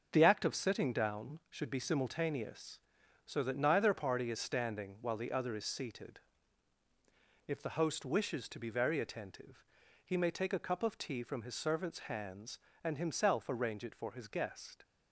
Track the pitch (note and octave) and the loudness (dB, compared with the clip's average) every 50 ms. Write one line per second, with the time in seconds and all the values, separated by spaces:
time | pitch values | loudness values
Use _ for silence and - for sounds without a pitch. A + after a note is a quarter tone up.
0 | _ _ - D#3 D#3 F3 G#3 - - D#3 - - - F#3+ G3+ - F3 C3 A2+ B2+ | _ _ 8 10 10 10 10 8 2 0 0 2 0 0 2 2 0 2 2 2
1 | A2 G#2+ G#2 G#2 A#2 B2+ D3 E3 _ _ - - D3 A#2+ C#3+ C3 - - E3 C#3+ | 2 2 0 -4 -8 -8 -10 -12 _ _ -6 -6 -4 -2 -2 -4 0 0 2 2
2 | C3 A#2+ - - E3 D#3+ D3+ C3 G#2+ - - - - - - - _ _ _ _ | 2 0 0 -2 -2 0 0 -2 -4 -6 -8 -12 -16 -16 -16 -18 _ _ _ _
3 | _ _ _ _ _ - - D3+ C3 B2 B2+ C#3+ C#3 D3 E3 G3 G#3 G#3+ F#3 - | _ _ _ _ _ -4 -2 0 0 0 0 4 6 6 6 6 6 4 2 2
4 | - C3+ B2 B2 B2+ A#2 A2+ - - - - B2+ A#2+ A#2 G#2+ G#2 G2+ G2 G2 G#2+ | 0 0 2 2 0 -2 -2 -4 -2 -2 0 0 0 0 -2 -4 -6 -8 -10 -6
5 | A#2 A#2+ A2+ G#2 A#2 - - C3 B2 B2 A2 G#2+ G2+ - - - C3+ A#2 - - | -4 -2 -2 -2 -2 -2 -2 -2 -2 -2 -4 -4 -4 -6 -4 -4 -6 -6 -6 -12
6 | - - - - _ _ _ _ _ _ _ _ _ _ _ _ _ _ _ _ | -14 -14 -16 -20 _ _ _ _ _ _ _ _ _ _ _ _ _ _ _ _
7 | _ _ _ _ _ _ _ _ _ - C#3+ - - C3+ - D#3 D#3+ D#3 D3 - | _ _ _ _ _ _ _ _ _ -6 -6 -6 -6 -6 0 2 2 2 2 -4
8 | - B2+ C#3 G3+ G#3 - - C3+ - - - B2 A#2 A2+ G#2 B2 B2 C#3 E3 D3 | -4 0 0 0 0 0 -4 -6 -6 -8 -10 -8 -8 -4 0 0 2 2 2 0
9 | A#2 - - A2+ G#2 F#2+ - - - - B2+ - - _ _ _ - - - _ | -2 -4 -6 -10 -10 -10 -12 -14 -18 -18 -18 -20 -20 _ _ _ -20 -20 -20 _
10 | _ - F3+ F3+ F3+ E3+ - - F#3+ F#3 G#3 F3 - - F3+ - - A3 - _ | _ -4 0 0 0 0 0 -2 -2 -2 -2 -4 0 -2 -2 0 0 -2 -2 _
11 | - - C#3 A#2+ A#2 - C#3+ B2 G#2 B2 - - - D#3 D#3+ D#3+ F#3 E3+ - - | -6 -4 -2 -4 -2 -4 -4 -6 -4 -6 -8 -2 0 0 0 0 -2 -4 -6 -8
12 | - - C3 G#2+ G#2 F#2+ F#2 G2+ G#2+ A#2 - - _ - _ _ - E3 D#3 C3 | -8 -6 -4 -4 -4 -6 -8 -10 -10 -12 -14 -14 _ -20 _ _ -4 -4 -2 0
13 | E3 E3 C#3 - - G3+ D3+ A2+ - - C3 A#2 B2 A2+ A2 G#2 B2 A2 - - | -2 -2 0 4 4 4 4 4 0 -4 -2 0 0 -2 -2 -4 -8 -10 -8 -6
14 | A#2 G#2+ - B2 A2 G#2 - F3 C#3+ F#2 - - - - - _ - _ _ _ | -8 -6 -6 -8 -12 -6 -4 -4 -4 -4 -6 -12 -16 -16 -18 _ -20 _ _ _
15 | _ _ | _ _